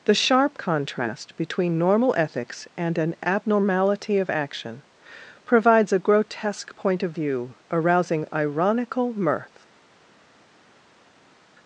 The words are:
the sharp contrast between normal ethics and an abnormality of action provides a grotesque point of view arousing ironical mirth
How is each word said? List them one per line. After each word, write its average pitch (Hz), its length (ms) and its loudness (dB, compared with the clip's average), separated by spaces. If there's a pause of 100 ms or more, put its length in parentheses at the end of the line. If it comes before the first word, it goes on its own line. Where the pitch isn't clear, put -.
the 208 100 6
sharp 269 420 2
contrast - 800 -4
between 170 420 -2
normal 208 380 2
ethics - 640 -4
and 170 200 -2
an 160 240 -2
abnormality 202 960 0
of 190 120 0
action 143 540 -6 (600)
provides 226 480 4
a 190 80 2
grotesque - 760 -2
point 185 260 -2
of 170 160 -4
view 131 400 -4 (160)
arousing 170 600 2
ironical 202 800 -2
mirth 156 440 -2 (2000)